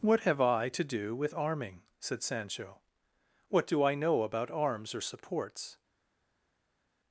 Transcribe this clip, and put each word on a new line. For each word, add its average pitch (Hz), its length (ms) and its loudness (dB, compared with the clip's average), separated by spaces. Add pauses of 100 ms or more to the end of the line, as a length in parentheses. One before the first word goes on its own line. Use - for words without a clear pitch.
"What 220 200 4
have 143 200 2
I 123 280 4
to 170 140 -4
do 110 320 -2
with 147 200 -4
arming?" 147 480 -4 (180)
said - 240 -6
Sancho. 101 560 -6 (680)
"What 175 180 2
do 147 160 4
I 139 120 4
know 147 280 2
about 110 260 -2
arms 127 460 -4
or 110 60 -4
supports? - 760 -8 (1300)